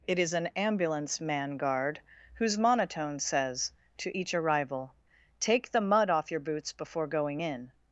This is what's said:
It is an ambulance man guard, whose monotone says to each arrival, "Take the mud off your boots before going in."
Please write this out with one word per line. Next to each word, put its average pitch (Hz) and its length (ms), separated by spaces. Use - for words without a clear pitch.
It 185 100
is 170 160
an 170 220
ambulance 175 640
man 143 360
guard, 135 440
whose 220 240
monotone 190 640
says 131 520
to - 200
each 185 180
arrival, 147 600
"Take 247 320
the 233 80
mud 202 280
off 160 220
your 160 80
boots 151 320
before 160 340
going 147 360
in." 127 320